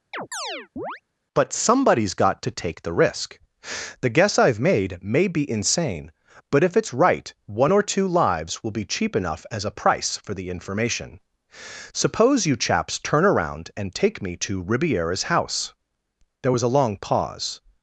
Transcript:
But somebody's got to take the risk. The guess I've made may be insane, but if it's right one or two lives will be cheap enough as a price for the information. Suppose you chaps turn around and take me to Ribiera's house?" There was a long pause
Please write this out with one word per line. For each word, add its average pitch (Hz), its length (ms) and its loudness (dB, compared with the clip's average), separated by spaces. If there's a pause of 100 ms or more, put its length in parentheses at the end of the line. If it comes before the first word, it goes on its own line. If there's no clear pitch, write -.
(1400)
But 139 160 2
somebody's 208 640 2
got 95 260 2
to - 80 -4
take - 320 -8
the 87 100 -6
risk. - 460 0 (640)
The 127 100 0
guess 170 300 4
I've 147 180 4
made 104 420 2
may 139 280 0
be 151 200 -2
insane, 107 640 -2 (400)
but 143 140 6
if 180 120 0
it's 220 160 0
right 127 400 2 (140)
one 120 260 2
or 202 120 4
two 196 260 0
lives 101 560 0
will 113 60 -2
be 107 160 -6
cheap - 280 -4
enough 87 360 -2
as 104 160 -6
a 101 100 -6
price - 400 0
for - 160 -12
the 92 160 -8
information. 98 720 -6 (720)
Suppose 226 540 2
you 139 100 2
chaps - 420 0
turn 160 280 2
around 82 500 0
and 101 160 -6
take - 300 0
me 90 140 -6 (100)
to 95 160 -4
Ribiera's 98 600 0
house?" - 500 -2 (720)
There 131 80 2
was 123 120 2
a 123 120 0
long 123 240 2
pause - 640 -4 (200)